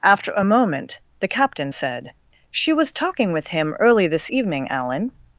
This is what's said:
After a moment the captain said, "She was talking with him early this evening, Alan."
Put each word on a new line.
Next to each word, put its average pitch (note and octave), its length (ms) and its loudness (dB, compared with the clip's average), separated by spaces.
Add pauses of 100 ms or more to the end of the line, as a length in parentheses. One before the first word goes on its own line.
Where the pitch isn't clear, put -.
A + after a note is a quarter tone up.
After G3 280 4
a G3+ 120 0
moment G3+ 600 0 (180)
the G3 80 -2
captain D#3 460 -2
said, B2+ 420 -6 (380)
"She - 200 0
was D4+ 200 2
talking C#4 420 -2
with D#3 140 -4
him D#3 320 -2
early A3 280 4
this D#3 220 -2
evening, F3+ 380 -2
Alan." C3+ 460 -4 (260)